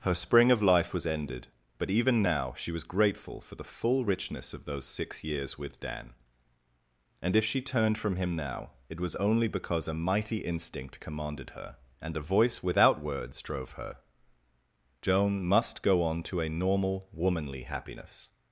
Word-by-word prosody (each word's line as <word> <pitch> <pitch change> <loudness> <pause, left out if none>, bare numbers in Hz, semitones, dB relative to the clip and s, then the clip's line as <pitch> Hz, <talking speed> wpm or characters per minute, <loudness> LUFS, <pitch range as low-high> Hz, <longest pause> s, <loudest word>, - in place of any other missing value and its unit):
Her 90 -2 +1
spring 120 +7 +6
of 120 -4 +5
life 90 -3 +4
was - - -2
ended, 75 -6 -4 0.3
but - - -2
even 120 +1 +4
now 75 -9 +1
she 85 - -5
was 85 -2 -4
grateful 100 +1 0
for - - -14
the - - -11
full 125 +1 0
richness 100 -4 -2
of - - -11
those 70 -2 -4
six - - -3
years 70 -4 -3
with 70 0 -9
Dan; - - -8 1.1
and 90 +4 0
if 110 - +5
she 130 +4 0
turned 110 -5 +2
from 105 -4 -1
him 90 -2 -1
now 70 -5 -5 0.2
it 80 +1 -8
was 90 -1 -2
only 110 +3 +3
because 85 -5 -2
a 80 - -2
mighty 100 +7 0
instinct 80 -8 -4
commanded 75 -1 -7
her 65 - -12 0.2
and 80 -1 -6
a 75 +1 -6
voice 115 +5 +4
without 90 -4 +5
words 70 -4 -5
drove 70 -4 -6
her - - -10 1.0
Joan 100 0 +2
must 90 +3 +3
go 90 -3 +4
on 80 +1 -1
to 90 0 -3
a 80 - -2
normal, 95 +3 0
womanly 80 -7 -2
happiness. - - -8
90 Hz, 175 wpm, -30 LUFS, 75-100 Hz, 1.1 s, spring